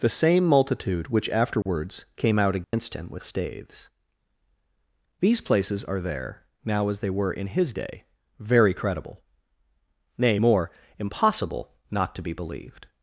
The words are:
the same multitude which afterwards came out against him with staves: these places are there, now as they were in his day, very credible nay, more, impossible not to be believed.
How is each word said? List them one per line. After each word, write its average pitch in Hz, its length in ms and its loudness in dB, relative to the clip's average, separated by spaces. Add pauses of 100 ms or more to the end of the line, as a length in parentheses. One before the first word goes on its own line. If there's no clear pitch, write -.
the 120 80 2
same 175 340 4
multitude 131 640 2
which 110 220 0
afterwards 95 760 -2 (100)
came 110 220 2
out 101 180 2
against 98 400 -4
him 85 140 -8
with - 140 -10
staves: - 680 -8 (1300)
these 226 220 2
places 101 420 0
are 95 180 -4
there, 69 420 -6 (220)
now 104 240 0
as 104 100 -4
they 101 100 -2
were 95 220 0
in 95 160 -6
his 151 260 -2
day, - 300 -8 (360)
very 110 340 6
credible 90 480 -6 (960)
nay, 117 200 2
more, 101 360 4 (280)
impossible 101 720 -2 (180)
not 98 260 -2
to - 60 -8
be 82 120 -6
believed. - 540 -10 (160)